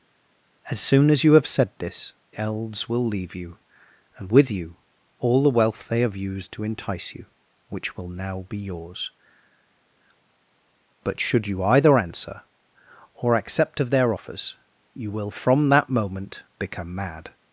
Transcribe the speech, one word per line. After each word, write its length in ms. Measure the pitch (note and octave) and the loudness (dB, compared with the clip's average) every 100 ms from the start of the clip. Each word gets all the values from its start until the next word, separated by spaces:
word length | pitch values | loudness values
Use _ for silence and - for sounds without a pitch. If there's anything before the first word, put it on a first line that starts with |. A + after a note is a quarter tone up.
| _ _ _ _ _ _ - | _ _ _ _ _ _ -6
As 120 | A2+ | 0
soon 300 | - C#3 D3 | 4 4 6
as 140 | D3+ | 4
you 80 | D#3 | 6
have 140 | D3+ - | 6 6
said 240 | - A#2 _ | 0 0 _
this, 340 | F2 - - _ _ - | -8 -8 -12 _ _ -8
elves 540 | G#2+ A2 A2+ G#2+ - | -6 -4 -6 -6 -4
will 160 | A#2 A#2+ | -2 0
leave 300 | G2+ F2+ F#2 | -2 -6 -10
you, 220 | F2 F2+ _ _ _ _ _ - | -12 -14 _ _ _ _ _ -14
and 140 | F#2+ | 4
with 180 | A#2+ C3+ | 4 6
you 260 | G2+ E2 E2+ _ _ _ _ | -2 -6 -14 _ _ _ _
all 260 | B2 B2+ | 2 4
the 60 | C#3+ | 4
wealth 380 | A#2 A2 - - | 4 2 0 -4
they 140 | A#2 | -2
have 140 | A#2+ G2 | 0 -2
used 360 | G2 G2 F#2+ | -6 -6 -8
to 120 | - | -8
entice 500 | G#2+ A2 - F#2 - | -6 -6 -6 -6 -6
you, 120 | - A2+ _ _ _ _ | -10 -18 _ _ _ _
which 280 | G2 - - | -8 -8 -10
will 140 | F2+ | -10
now 320 | F2+ F#2+ F#2+ F#2 | -8 -8 -8 -8
be 80 | G#2 | -10
yours. 540 | G2 F2 E2 F#2 - _ _ _ _ _ _ _ _ _ _ _ _ _ _ _ _ _ _ _ | -8 -10 -10 -12 -14 _ _ _ _ _ _ _ _ _ _ _ _ _ _ _ _ _ _ _
But 160 | - - | -6 -4
should 280 | - A#2+ G#2 | 0 0 0
you 160 | F#2+ | -2
either 340 | F#2+ C3 D3+ C3 | 4 6 6 4
answer, 460 | E2+ - - - _ _ _ _ _ - - | 2 -4 -4 -10 _ _ _ _ _ -20 -20
or 220 | - A#2+ A#2 | -4 2 2
accept 440 | - - D#3 - | 2 0 0 -2
of 120 | B2+ | 0
their 220 | C3+ B2 | 2 2
offers, 440 | G2 - - - - _ _ _ | 0 -6 -8 -8 -10 _ _ _
you 160 | - G#2+ | -10 -6
will 200 | G#2 G#2 | -4 -6
from 380 | - - C3+ C#3+ | -2 2 4 6
that 200 | C#3+ - | 4 4
moment 540 | B2+ G2+ F#2+ F#2+ - _ _ | -2 0 -6 -10 -14 _ _
become 380 | G2 - E2+ | -6 -6 -8
mad. 360 | F2+ G2 D#2+ E2 _ _ | -6 -8 -10 -18 _ _